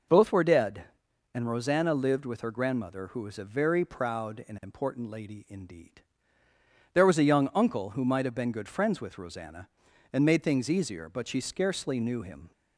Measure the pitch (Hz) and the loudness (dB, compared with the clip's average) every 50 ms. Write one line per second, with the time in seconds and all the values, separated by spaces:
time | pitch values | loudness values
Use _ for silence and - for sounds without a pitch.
0 | _ _ 165 185 214 - - 185 160 170 165 135 113 101 101 95 - _ _ _ | _ _ 8 8 8 6 4 2 4 6 4 4 4 0 -6 -12 -18 _ _ _
1 | _ _ _ _ _ _ _ 123 120 117 117 120 120 139 143 156 165 170 156 139 | _ _ _ _ _ _ _ -6 -4 -2 -4 -2 -2 0 0 2 2 0 0 2
2 | 127 131 135 135 139 123 117 - - 113 107 120 127 131 127 120 101 87 95 95 | 2 0 0 0 -2 -8 -8 -6 -8 -8 -4 -2 -2 -2 -2 -4 -6 -6 -10 -12
3 | 95 92 - 127 104 104 104 - 98 101 107 139 147 160 170 175 175 - - - | -12 -8 -8 -10 -10 -8 -10 -12 -12 -6 -2 0 0 2 2 0 0 -2 -2 -4
4 | 127 117 113 113 110 107 107 113 - - 107 98 - 101 - - 143 135 131 127 | -4 -2 -2 -4 -6 -8 -10 -14 -14 -14 -14 -12 -12 -14 -8 -6 -6 -6 -4 -6
5 | 117 107 104 110 107 98 104 104 - _ 101 98 95 87 90 85 85 _ _ - | -10 -10 -10 -12 -12 -12 -14 -16 -16 _ -16 -16 -14 -16 -16 -20 -20 _ _ -20
6 | _ _ _ _ _ _ _ _ _ _ _ _ _ _ _ _ _ _ _ 170 | _ _ _ _ _ _ _ _ _ _ _ _ _ _ _ _ _ _ _ 6
7 | 190 190 170 160 147 143 147 143 139 - - 190 233 220 - 113 95 104 101 139 | 6 6 6 6 6 6 6 6 4 2 2 2 2 2 2 -4 -6 -6 -4 -2
8 | 127 127 131 135 131 127 117 131 123 120 110 113 101 - - - 196 220 190 - | 0 0 0 0 -2 -2 -4 -4 -4 -4 -4 -6 -10 -6 -2 0 0 0 0 -2
9 | 120 92 - - 92 85 - 92 82 78 80 85 95 _ _ _ _ _ _ _ | -6 -12 -12 -12 -14 -12 -12 -14 -14 -14 -16 -18 -18 _ _ _ _ _ _ _
10 | _ _ - 135 143 156 165 156 - 170 143 131 117 131 165 196 170 - 101 82 | _ _ 2 4 4 4 4 4 2 0 0 0 0 0 0 0 -2 -4 -8 -10
11 | 82 80 92 123 120 - - 131 - - - - 185 196 180 - - 160 135 123 | -12 -10 _ -10 -8 -4 -6 -6 -6 -6 -4 -2 -2 -2 -2 -4 -6 -4 -4 -2
12 | 113 120 123 117 92 90 82 71 80 - _ _ _ _ _ | -2 -4 -4 -6 -8 -10 -14 -16 -18 -20 _ _ _ _ _